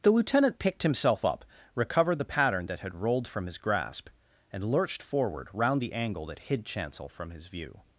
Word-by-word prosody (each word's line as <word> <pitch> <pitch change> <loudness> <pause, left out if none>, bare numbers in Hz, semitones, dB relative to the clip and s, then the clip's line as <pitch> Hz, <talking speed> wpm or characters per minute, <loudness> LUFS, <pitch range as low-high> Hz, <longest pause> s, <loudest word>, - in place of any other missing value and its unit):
The 205 - +9
lieutenant 250 +4 +5
picked 190 -1 0
himself 150 -9 +4
up, - - 0 0.3
recovered 165 +8 +2
the 140 - -3
pattern 95 -12 +2
that 90 - -6
had 95 -2 -8
rolled 120 +7 -1
from 100 -4 -6
his 90 - -7
grasp, - - -2 0.4
and 100 +4 -4
lurched 185 +6 +1
forward 140 -8 -2
round 120 +5 +2
the 120 - -5
angle 105 -9 -3
that 80 - -11
hid 135 -6 -3
chancel 75 -10 -6
from 85 +2 -11
his 80 +1 -14
view. 85 -4 -12
115 Hz, 195 wpm, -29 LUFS, 90-140 Hz, 0.4 s, The